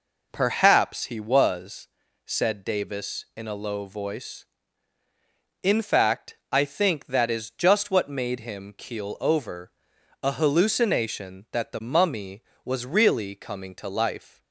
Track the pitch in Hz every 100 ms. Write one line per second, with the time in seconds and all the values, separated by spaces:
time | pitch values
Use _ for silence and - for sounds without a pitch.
0 | _ _ _ - 127 - 196 156 101 -
1 | - 113 107 135 110 90 95 - - _
2 | _ _ - - 117 104 95 104 95 101
3 | - - - - 110 104 104 101 101 104
4 | 101 110 - - _ _ _ _ _ _
5 | _ _ _ _ _ _ 185 214 214 139
6 | 110 117 - - _ 139 143 - 202 156
7 | - 131 117 113 107 - 175 202 - 190
8 | 143 139 123 123 117 101 98 - - 113
9 | 101 - 139 160 113 87 90 _ _ _
10 | _ _ 135 131 151 151 214 - 226 143
11 | 113 - 95 95 - 120 113 113 113 156
12 | 180 117 95 98 _ _ - 127 123 180
13 | 220 131 98 98 - 98 95 92 101 101
14 | 113 92 - _ _